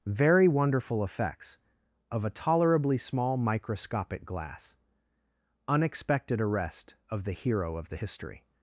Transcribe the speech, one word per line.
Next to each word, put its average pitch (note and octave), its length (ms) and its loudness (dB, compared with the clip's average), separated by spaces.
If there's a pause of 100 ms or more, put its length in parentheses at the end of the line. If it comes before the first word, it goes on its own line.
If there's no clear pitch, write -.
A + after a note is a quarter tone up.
Very D3+ 420 6
wonderful C3+ 560 2
effects - 560 -6 (520)
of A2 140 -2
a A2 60 -2
tolerably D#3+ 680 2
small B2+ 400 0
microscopic G#2+ 880 -2
glass. E2 500 -10 (920)
Unexpected C#3+ 760 0
arrest G#2 540 -2 (160)
of G2+ 140 -4
the F#2+ 80 -4
hero F2+ 460 -2
of D#2+ 120 -8
the E2+ 80 -10
history. - 500 -10 (180)